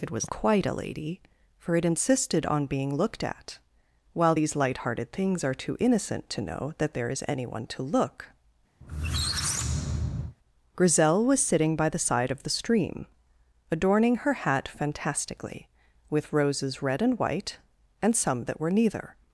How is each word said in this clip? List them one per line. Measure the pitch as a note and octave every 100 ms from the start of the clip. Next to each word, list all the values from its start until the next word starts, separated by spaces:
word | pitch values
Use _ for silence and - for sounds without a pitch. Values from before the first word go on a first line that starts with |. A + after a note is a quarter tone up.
It | B2+
was | A2 -
quite | - G#3+ G#3 C3+
a |
lady, | - - - D#3 F3+ _ _ _ _
for | - E3+
it |
insisted | E3+ E3 - C4 - E3+
on | - D3 C#3+
being | C#3 C#3
looked | C#3+ G#3 -
at; | C#3 - - - _ _ _ _ _
while | D#3+ E3
these | D#3+ D3+ -
light | C3 C3
hearted | B2 A2+ B2
things | - F#3+ F3+
are | C3+
too | C3 - -
innocent | A#3+ A3+ - - -
to | -
know | F2+ F2 C3+ -
that | D3+
there | C3 A#2+
is | C3+ -
anyone | C3+ B2 A2+ A#2
to | -
look. | C3 B3+ - - - _ _ _ _ _ - D2+ D#2 - - - - - - - - - - - - - _ _ _ -
Grizel | F3+ E3 D#3 F3+ A#3+
was | C#4
sitting | - E3 D#3 D#3
by | D#3
the | F3
side | - B2 B2+
of | C3
the | -
stream, | - - A3+ D#3+ - - _ _ _ _ _ _
adorning | D#3+ F#3+ G#3 A#3 A#3+
her | D4
hat | B3+ - C3+ -
fantastically | - D3 - D#3 C#3 - - - - - _ _ _ _
with | D3+ -
roses | D3+ C#3+ C#3 C#3 -
red | C#3 C3+
and | A#3+ A#3
white | - F3 - - _ _ _ _
and | G3+ A#3
some | - B2+
that | B2 -
were | D#3
neither. | G3+ A3+ - - - _